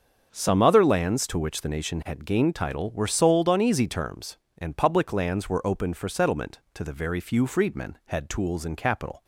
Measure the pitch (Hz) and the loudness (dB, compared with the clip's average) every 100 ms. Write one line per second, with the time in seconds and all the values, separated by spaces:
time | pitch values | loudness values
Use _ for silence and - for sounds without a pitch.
0 | _ _ _ - - 95 123 214 170 95 | _ _ _ -4 2 6 8 8 6 4
1 | 85 123 - 90 78 - 73 76 - 85 | 2 0 -2 -2 -2 -4 -4 -4 -4 -6
2 | - 76 76 104 151 - 78 67 104 113 | -6 -10 -2 2 2 0 -4 -4 -6 -4
3 | 107 - 165 165 170 185 233 165 101 - | -2 4 4 4 4 2 2 2 0 -2
4 | 65 50 - - _ _ 85 - 160 175 | -6 -8 -16 -18 _ _ -10 0 2 2
5 | - 101 87 95 - 92 101 98 90 85 | 0 -2 0 -2 -2 -2 -2 -2 -4 -4
6 | 95 - 175 78 55 - _ - 78 71 | -6 -2 0 0 -6 -12 _ -10 -10 -6
7 | 80 87 - 120 127 180 196 69 53 - | -4 -4 -2 0 0 0 -2 -2 -10 -14
8 | _ 85 71 - 90 87 82 78 127 110 | _ -6 -4 -4 -2 -2 -4 -4 -2 -2
9 | - - | -6 -10